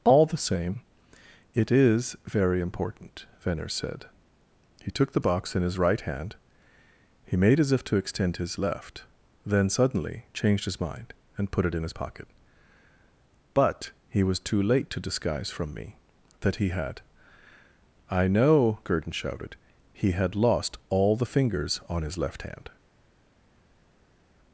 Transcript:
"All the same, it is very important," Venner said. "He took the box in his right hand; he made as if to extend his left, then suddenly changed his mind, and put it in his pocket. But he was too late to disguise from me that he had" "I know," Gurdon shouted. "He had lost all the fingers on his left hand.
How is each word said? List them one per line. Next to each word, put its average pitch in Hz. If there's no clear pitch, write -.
"All 156
the 156
same, 90
it 110
is 120
very 92
important," -
Venner 82
said. -
"He -
took -
the -
box 90
in 92
his 90
right 92
hand; 78
he -
made 107
as 139
if 131
to -
extend 92
his 87
left, -
then 101
suddenly 90
changed 104
his -
mind, -
and 101
put 90
it 82
in 82
his 80
pocket. -
But -
he 101
was 92
too 101
late 120
to 92
disguise 76
from 76
me 57
that 98
he 98
had" 80
"I 92
know," 117
Gurdon 82
shouted. -
"He 95
had 90
lost 101
all 98
the 123
fingers 92
on 85
his 76
left 71
hand. -